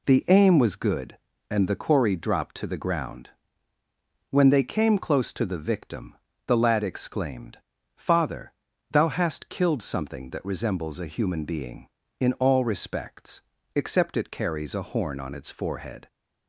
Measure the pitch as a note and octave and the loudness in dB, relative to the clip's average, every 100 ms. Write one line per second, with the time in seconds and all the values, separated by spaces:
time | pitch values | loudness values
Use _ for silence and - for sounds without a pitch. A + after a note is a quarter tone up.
0 | - C3 - G3 G3 E3+ A#2 - A2 D#2 | 4 2 6 6 8 6 4 2 -2 -2
1 | B1+ - _ _ _ G#2+ F#2 G2+ - C#3+ | -6 -16 _ _ _ 0 0 -2 2 2
2 | A2+ F#2 A2 F2+ D2 - F#2 E2+ F#2 E2+ | 4 0 0 -2 -2 -8 -6 -4 -2 -4
3 | B1 B1 - _ _ _ _ _ _ _ | -4 -10 -18 _ _ _ _ _ _ _
4 | _ _ _ C#3+ C3+ C#3 C3 - A3 G#3 | _ _ _ 6 6 6 2 0 2 2
5 | - C#3 A#2+ - G#2 F2 D#2+ A2 - C2 | 2 0 0 -2 -2 -2 -2 -4 -4 -12
6 | A#1+ - _ _ - A#2+ A#2 A2 G2 - | -12 -20 _ _ 0 2 4 2 0 -6
7 | - G#2+ D#2+ B1 A#1 - _ _ _ _ | -8 -6 -6 -6 -14 -20 _ _ _ _
8 | - E3+ C#3+ C#2+ - _ _ _ _ D3 | 0 2 2 -6 -12 _ _ _ _ 2
9 | D#3+ C#3 E3+ - - - F3+ C#3+ - G2 | 2 0 -2 -4 -14 -2 0 0 -2 -6
10 | D2+ C#2 C2 - G2 F2+ A2 F#2 D#2+ D2+ | -4 -8 -8 -8 -6 -4 -2 -2 -4 -6
11 | E2 - G2 E2 D2+ D#2+ B1+ A1+ - _ | -8 -4 -2 -2 -4 -6 -6 -12 -18 _
12 | _ _ B2+ B2+ C3 C3 A#2+ G2+ - F2 | _ _ -2 2 2 2 0 -4 -4 -8
13 | - - - - _ _ _ - - - | -8 -16 -20 -20 _ _ _ -4 -2 -2
14 | E3+ - - - G2 D#2+ D2+ G2 F#2 A#2+ | 0 -4 -6 -4 -4 -2 -4 -6 -4 -4
15 | E2 C#2 C2+ C#2+ - - F2+ C#2+ C2+ A1 | -2 -4 -8 -10 -12 -6 -6 -6 -10 -14
16 | - _ _ _ | -20 _ _ _